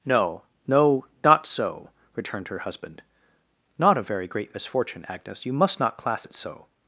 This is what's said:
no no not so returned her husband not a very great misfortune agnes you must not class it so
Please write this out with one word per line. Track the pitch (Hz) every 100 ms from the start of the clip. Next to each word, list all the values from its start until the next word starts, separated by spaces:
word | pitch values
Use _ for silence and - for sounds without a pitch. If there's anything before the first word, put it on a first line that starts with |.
no | 143 123 90 82 _ _
no | - 143 147 135 - _
not | 151 156
so | - - 101 76 - _ _
returned | - 101 104 92
her | 95
husband | 98 - 80 80 _ _ _ _ _ _ _ -
not | 180 160
a |
very | 98 98 92
great | 107 107
misfortune | 104 - 131 117 87 80
agnes | 92 98 98
you | 123
must | 139 185 -
not | 120 -
class | 123 110
it | -
so | - - - _ _